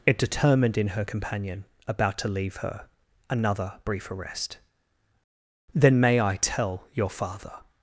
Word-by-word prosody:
It -, -, +7 dB
determined 130 Hz, -7 st, +3 dB
in 105 Hz, -1 st, +1 dB
her 105 Hz, +1 st, -3 dB
companion, 100 Hz, -2 st, -6 dB, 0.2 s
about 100 Hz, -2 st, 0 dB
to 115 Hz, -, -2 dB
leave 95 Hz, 0 st, -4 dB
her, -, -, -8 dB, 0.4 s
another 100 Hz, -6 st, -2 dB
brief 100 Hz, -4 st, -5 dB
arrest. 95 Hz, -1 st, -6 dB, 1.2 s
"Then 140 Hz, -4 st, +8 dB
may 120 Hz, -1 st, +6 dB
I 100 Hz, -4 st, +1 dB
tell 90 Hz, -1 st, 0 dB
your -, -, 0 dB
father?" -, -, -9 dB
100 Hz, 140 wpm, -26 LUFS, 95-120 Hz, 1.2 s, Then